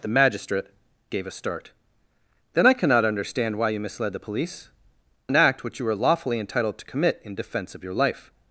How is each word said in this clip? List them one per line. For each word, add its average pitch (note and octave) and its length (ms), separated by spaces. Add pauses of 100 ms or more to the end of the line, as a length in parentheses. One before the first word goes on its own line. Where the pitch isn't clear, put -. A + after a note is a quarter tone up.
The A2 60
magistrate G#2+ 600 (420)
gave F#2+ 180
a F#2 40
start. - 400 (800)
"Then F3 120
I B3+ 80
cannot C3 320
understand G#2+ 520
why A2 120
you G#2+ 100
misled G#2 340
the F#2+ 60
police. B2 500 (560)
An C3+ 100
act D#3+ 280
which A#2 160
you B2 60
were A2 100
lawfully A#2+ 440
entitled G#2+ 380
to - 80
commit D#3 380
in G2+ 100
defense F#2+ 400
of F2 100
your F#2 100
life?" B2+ 380 (180)